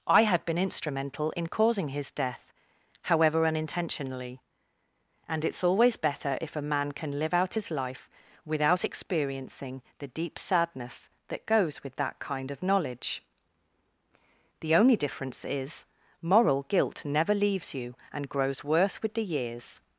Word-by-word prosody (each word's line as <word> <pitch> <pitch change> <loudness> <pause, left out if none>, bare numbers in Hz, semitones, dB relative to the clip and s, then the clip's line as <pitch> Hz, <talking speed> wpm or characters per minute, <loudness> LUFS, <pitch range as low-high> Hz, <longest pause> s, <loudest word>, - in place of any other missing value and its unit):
I - - +8
had 185 -6 +2
been 165 0 -1
instrumental 150 -4 -1
in 170 -1 -2
causing 220 -4 +2
his 140 0 -5
death, 130 -4 -5 0.5
however 160 0 +4
unintentionally, 145 -6 -3 0.9
and 160 -1 -2
it's 165 - 0
always 215 +7 +5
better 145 -3 -1
if 160 -1 -7
a 150 - -2
man 145 0 -1
can 145 -1 -5
live 160 +2 -1
out 180 +3 +2
his 215 -5 -2
life 130 -4 -5 0.4
without 155 +3 +3
experiencing 135 -4 -3 0.2
the 140 - -7
deep 160 +5 -5
sadness 170 -9 +1 0.2
that - - -7
goes 205 -9 +2
with 135 -2 -10
that 140 -2 -3
kind 135 -1 -5
of 140 -1 -8
knowledge. 180 -11 0 1.4
The 160 0 +2
only 235 +8 +7
difference 135 - -1
is 135 +2 -2 0.4
moral 165 -6 +4
guilt 195 - +1
never 155 +7 +2
leaves 200 -3 +1
you 125 -2 -6 0.2
and 145 -1 -5
grows 135 0 -1
worse 165 +6 +3
with 220 -1 -3
the 225 - 0
years. 120 - -1
155 Hz, 145 wpm, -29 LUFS, 135-175 Hz, 1.4 s, I